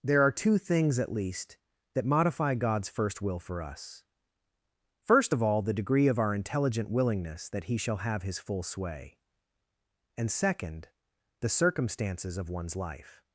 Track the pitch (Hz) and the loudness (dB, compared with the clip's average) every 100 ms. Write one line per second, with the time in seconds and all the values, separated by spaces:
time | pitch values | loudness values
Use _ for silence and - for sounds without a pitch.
0 | 135 143 139 - 220 208 - 170 156 123 | 4 6 6 4 2 2 2 2 4 2
1 | - 110 95 90 - - _ _ _ 135 | 0 -2 -2 -6 -12 -18 _ _ _ -2
2 | 123 147 170 - 147 123 117 107 98 - | 2 2 2 2 0 2 2 0 -2 -2
3 | 107 - 101 90 - 87 78 69 - - | -2 0 -4 -4 -6 -6 -6 -10 -16 -18
4 | _ _ _ _ _ _ _ _ _ _ | _ _ _ _ _ _ _ _ _ _
5 | - 254 - 131 110 107 104 104 101 135 | 4 4 6 2 2 2 2 -2 2 4
6 | 139 120 107 101 101 147 139 113 107 117 | 4 4 0 -2 -4 -2 0 0 -2 0
7 | 127 101 82 80 - 104 98 117 - 101 | 2 0 -4 -10 -8 -8 -4 -4 -2 -4
8 | 113 107 95 90 - 95 87 - 90 76 | -2 -4 -4 -8 -4 -6 -4 -6 -6 -6
9 | 64 _ _ _ _ _ _ _ _ _ | -12 _ _ _ _ _ _ _ _ _
10 | _ - 113 - 196 - 85 80 - _ | _ -4 -4 0 0 0 -6 -8 -14 _
11 | _ _ _ _ 117 - 175 170 123 - | _ _ _ _ -2 2 2 2 -4 -2
12 | 104 90 95 90 85 87 85 92 87 71 | -4 -2 -6 -6 -4 -4 -4 -6 -6 -8
13 | - - _ | -16 -20 _